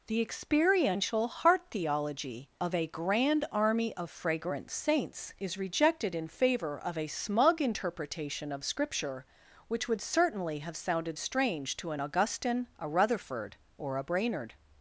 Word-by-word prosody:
The 225 +1 +1
experiential 235 - +3
heart 350 +8 +4
theology 145 - -3
of 175 0 -2
a 165 -2 +1
grand 230 - +2
army 220 +1 +2
of 175 -2 -6
fragrant 165 +1 -3
saints 300 -3 -1
is 190 -1 -5
rejected 210 - +2
in 160 -1 -4
favor 165 - +1
of 175 -1 -5
a 155 -1 -2
smug 250 - +3
interpretation 160 - -3
of 140 -1 -6
Scripture 145 - -2 0.4
which 230 +1 -2
would 225 -3 0
certainly 200 - +1
have 165 +2 -8
sounded 165 -3 -2
strange 170 - 0
to 165 - -6
an 150 -2 -3
Augustine, 220 - 0
a 160 - -5
Rutherford 155 - 0 0.2
or 135 -3 -4
a 135 - -2
Brainerd. 175 - -2
180 Hz, 140 wpm, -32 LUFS, 155-235 Hz, 0.4 s, heart